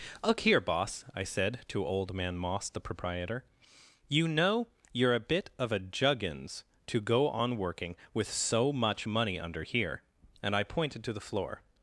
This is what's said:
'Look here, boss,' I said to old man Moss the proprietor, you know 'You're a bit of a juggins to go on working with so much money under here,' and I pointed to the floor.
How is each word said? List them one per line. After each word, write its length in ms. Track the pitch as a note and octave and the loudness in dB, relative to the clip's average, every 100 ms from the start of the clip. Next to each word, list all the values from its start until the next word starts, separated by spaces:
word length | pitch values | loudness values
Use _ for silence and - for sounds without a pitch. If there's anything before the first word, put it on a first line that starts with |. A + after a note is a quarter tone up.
| - - | -14 -2
'Look 160 | G#3 A3 | 2 4
here, 200 | A3 E3+ | 6 4
boss,' 460 | F#2 E2+ G2 - - | 4 2 0 -4 -8
I 100 | - | -6
said 360 | F#2+ - F#2+ B2+ - | -4 0 0 0 -6
to 180 | G#2 | -4
old 280 | E2 F#2+ F#2+ | 0 0 -2
man 240 | F#2+ F2+ F2+ | -2 -2 -2
Moss 320 | F2+ G2 - | -2 -2 -4
the 120 | - | -8
proprietor, 640 | - F2 F2+ F2+ F2+ A#2+ - _ - - - _ _ | -8 -6 -4 -4 -4 -6 -8 _ -20 -20 -20 _ _
you 200 | C#3+ E3 | 2 2
know 400 | D#3 F3+ A3+ A#3 _ _ | 2 2 2 -2 _ _
'You're 200 | A#2+ B2 | 2 4
a 60 | A#2+ | 4
bit 320 | G#2+ E3 - - | 2 -2 -2 -4
of 120 | B2 | 0
a 80 | G#2 | 0
juggins 840 | F#2+ - C3+ C3 G2 C#2+ C2+ - - _ - | -2 0 2 2 -2 -4 -10 -12 -16 _ -4
to 120 | A#2 | -2
go 300 | G#2 A#2 D3 | 2 4 4
on 280 | A2+ A#2+ A#2 | 2 0 0
working 380 | F2+ - F2 E2+ - | -2 -4 -8 -8 -6
with 160 | - G#2 | -2 -2
so 440 | - - A2+ C3+ | -2 2 4 4
much 340 | C#3+ A2 G2+ | 2 0 0
money 340 | A2 A2 A2+ F2+ | 0 0 0 -2
under 260 | E2 D#2+ | -6 -6
here,' 380 | D#2+ A#2+ F2+ - _ _ - - | -2 -2 -2 -4 _ _ -20 -6
and 120 | G2+ | 0
I 80 | G2+ | 0
pointed 400 | G#2 - D3+ A#2 | 0 -2 -2 -4
to 80 | A#2 | -6
the 80 | G#2 | -6
floor. 420 | - G#2 E2+ - _ _ | -4 -2 -2 -8 _ _